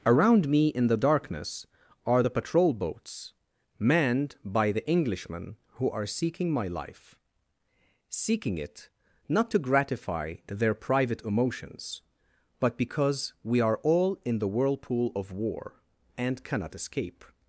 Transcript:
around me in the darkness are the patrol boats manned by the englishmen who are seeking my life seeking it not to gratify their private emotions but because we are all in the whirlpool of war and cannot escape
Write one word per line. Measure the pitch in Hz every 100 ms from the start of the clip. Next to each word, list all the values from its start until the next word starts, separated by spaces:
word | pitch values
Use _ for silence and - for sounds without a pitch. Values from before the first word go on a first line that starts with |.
around | 113 127 214 226 143
me | 147 151
in | 127 120
the | 113
darkness | 131 151 - 82 - - - _ _ _ -
are | 123
the | 120
patrol | - - 160 180
boats | 113 85 - - - - _ _ _ _ _
manned | 110 165 139 123 143 -
by | 101 107 107
the | 104 143
englishmen | 175 135 92 - 87 92 110 _
who | - 127
are | 107
seeking | 101 - 165 - 175
my | 143 95
life | 85 71 - _ _ _ _ _ _ _ _ _ _ _
seeking | - - 220 117 85
it | 73 - - _ _ _ -
not | 170 233
to | 202
gratify | 127 135 139 120 - 85 78 87 -
their | 104 113
private | - - 135 127 113
emotions | 110 104 127 - - - - - _ _ _ _ _ _
but | 127 -
because | 123 - 143 143 - _
we | 110 120
are | 113 110
all | 151 170 185 190
in | - 113
the | 101
whirlpool | 110 135 139 - 120 120
of | 101 95
war | 92 110 85 - _ _ _ _ -
and | 123 127
cannot | - 120 82
escape | 92 - - 87 _ - _